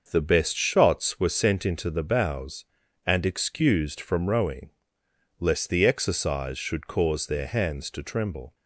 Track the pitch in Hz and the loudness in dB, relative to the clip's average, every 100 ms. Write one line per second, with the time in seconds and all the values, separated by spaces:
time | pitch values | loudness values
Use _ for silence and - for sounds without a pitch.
0 | - 85 78 85 - - - 196 110 78 | 0 -2 4 4 4 -2 0 4 4 4
1 | - - 87 - 110 98 95 85 87 80 | -4 0 -2 2 0 0 -2 -4 -4 -4
2 | 78 123 90 71 67 - - _ _ _ | 0 0 0 -4 -8 -14 -18 _ _ _
3 | - 90 92 - - - 156 92 76 - | 0 0 0 -2 -6 2 2 4 0 -8
4 | - 87 90 117 90 65 - _ _ _ | -2 -2 2 0 0 -4 -14 _ _ _
5 | _ _ _ _ 85 78 - 90 104 139 | _ _ _ _ 0 0 0 4 4 4
6 | - - - 71 67 67 - 80 - - | -2 0 -2 -2 -4 -6 -6 -6 -4 0
7 | 82 76 - 73 69 117 90 71 - - | 0 0 -2 -4 -2 -2 -2 -4 -8 -10
8 | - 113 107 69 62 _ | -8 -4 -4 -6 -14 _